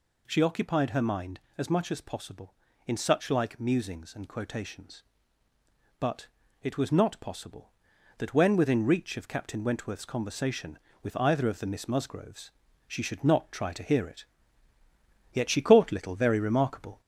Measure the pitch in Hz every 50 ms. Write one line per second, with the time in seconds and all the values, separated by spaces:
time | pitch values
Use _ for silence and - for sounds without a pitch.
0 | _ _ _ _ _ - - 156 156 165 - - 214 - 170 156 139 117 98 139
1 | 117 113 104 95 90 92 92 - _ _ _ - 139 - 170 175 170 - 160 -
2 | _ - - - - - 101 - 98 - _ _ _ _ _ _ _ - 117 110
3 | - - 160 - - - 143 123 117 113 - - 117 120 131 123 104 98 90 82
4 | 80 - - 107 98 - - 113 104 - - 113 98 - - - - - - -
5 | _ _ _ _ _ _ _ _ _ _ _ _ _ _ _ _ _ _ _ _
6 | 143 120 - - - - _ _ _ _ _ _ - 135 - - 135 - 147 170
7 | 220 - - _ - - - - - - - - - _ _ _ _ _ _ _
8 | _ _ _ - - 110 - 143 170 196 208 185 156 135 131 117 107 120 170 180
9 | - - - 110 - - - 139 - - - 110 104 120 120 120 - - 101 -
10 | - - - 120 107 101 - - 139 131 127 - - 80 76 - _ _ _ _
11 | - 101 - - 123 139 160 139 127 113 101 - - 98 98 - - - 120 -
12 | - - - 95 95 - 95 - - - _ _ _ _ _ _ _ _ - -
13 | 117 - 107 - - 143 160 - - _ - - 107 90 87 - 85 - 147 127
14 | 87 82 - - - _ _ _ _ _ _ _ _ _ _ _ - _ _ _
15 | _ _ _ _ _ _ _ 127 123 - - - - - 220 233 190 - - 95
16 | - 95 90 98 127 120 113 107 107 107 113 131 139 131 - - - 98 98 _
17 | _